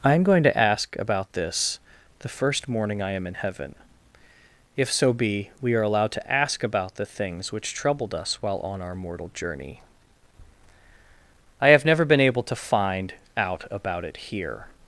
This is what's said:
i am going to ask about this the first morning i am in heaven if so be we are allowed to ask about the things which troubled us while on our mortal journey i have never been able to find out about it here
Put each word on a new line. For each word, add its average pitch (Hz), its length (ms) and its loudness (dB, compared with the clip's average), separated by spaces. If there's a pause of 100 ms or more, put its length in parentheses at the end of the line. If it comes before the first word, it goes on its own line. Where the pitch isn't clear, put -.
i 139 120 6
am 175 80 4
going 185 200 6
to 131 160 6
ask 104 380 2
about 98 380 -4
this - 420 -4 (460)
the - 60 -6
first - 380 -2
morning 107 360 -2
i 95 80 -4
am 92 160 -4
in 87 80 -8
heaven 87 420 -8 (1000)
if 135 160 0
so 131 200 4
be 104 360 -2 (120)
we 123 140 0
are 110 60 2
allowed 107 320 2
to - 200 -6
ask 139 300 0
about 101 320 -2
the 101 100 -4
things 92 460 -8
which 107 220 -6
troubled 143 420 -2
us 85 240 -6
while 101 240 -4
on 95 180 -6
our 90 140 -8
mortal 87 400 -8
journey 73 460 -8 (1800)
i 139 80 6
have 147 160 8
never 160 200 4
been 143 160 6
able 123 220 4
to - 120 -4
find 95 600 0 (220)
out 92 360 -2
about 90 320 -4
it - 120 -10 (140)
here 80 380 -8 (180)